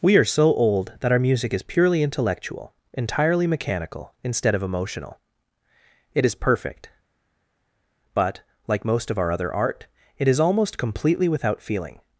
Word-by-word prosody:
We 190 +3 +7
are - - +8
so 155 +1 +5
old 100 -5 +1
that 125 - +1
our 125 - +5
music 125 -2 +1
is 95 - -1
purely 175 -2 +3
intellectual, 145 -2 -3 0.2
entirely 155 +8 +1
mechanical, 120 - -4
instead 115 -3 +1
of 100 - -3
emotional. 95 -1 -6 1.0
It - - +3
is - - +3
perfect, - - -2 1.3
but, - - -1 0.3
like 105 +1 -1
most 115 +1 -1
of 110 - -3
our 90 -2 0
other 90 +1 -3
art, - - -3 0.3
it 140 - 0
is 130 +1 +5
almost 195 +6 +2
completely 150 - 0
without 130 -10 -1
feeling." 90 -10 -7
125 Hz, 150 wpm, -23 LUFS, 105-155 Hz, 1.3 s, are